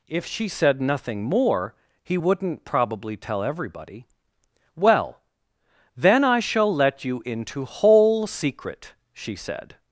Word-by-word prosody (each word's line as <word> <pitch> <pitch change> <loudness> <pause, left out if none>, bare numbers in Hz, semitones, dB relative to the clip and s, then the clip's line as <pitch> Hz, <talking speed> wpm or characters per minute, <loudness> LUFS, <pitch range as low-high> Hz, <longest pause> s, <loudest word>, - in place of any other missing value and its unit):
If 170 +2 -5
she 220 - -5
said 145 -7 +1
nothing 130 -6 -3
more, 220 - 0 0.3
he 180 - -3
wouldn't 180 -1 -2
probably 110 -3 -3
tell 100 0 -6
everybody.... 145 - -8 0.7
"Well, - - +2 0.7
then 205 - +5
I 245 -2 +4
shall 210 -2 +1
let 135 -2 +1
you 125 -2 -5
into 125 +3 -7
whole 215 +5 +5
secret," 150 -9 -7 0.2
she - - -10
said. - - -11
145 Hz, 125 wpm, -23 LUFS, 125-205 Hz, 0.7 s, then